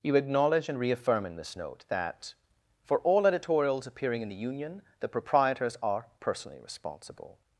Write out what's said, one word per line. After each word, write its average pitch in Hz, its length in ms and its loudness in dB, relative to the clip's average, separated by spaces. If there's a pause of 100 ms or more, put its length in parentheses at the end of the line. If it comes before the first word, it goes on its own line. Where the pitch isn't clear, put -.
You 143 120 2
acknowledge 139 520 4
and 143 120 -4
reaffirm 120 480 2
in 85 80 -8
this 82 240 -12
note 78 320 -10
that - 440 -6 (520)
"For 143 140 0
all 202 260 4
editorials 151 600 2
appearing 120 360 -4
in 104 80 -6
the 101 60 -8
Union, 139 500 -8 (160)
the 131 80 -4
proprietors 131 760 2
are 107 260 -2 (120)
personally 71 400 -4
responsible." - 800 -14 (220)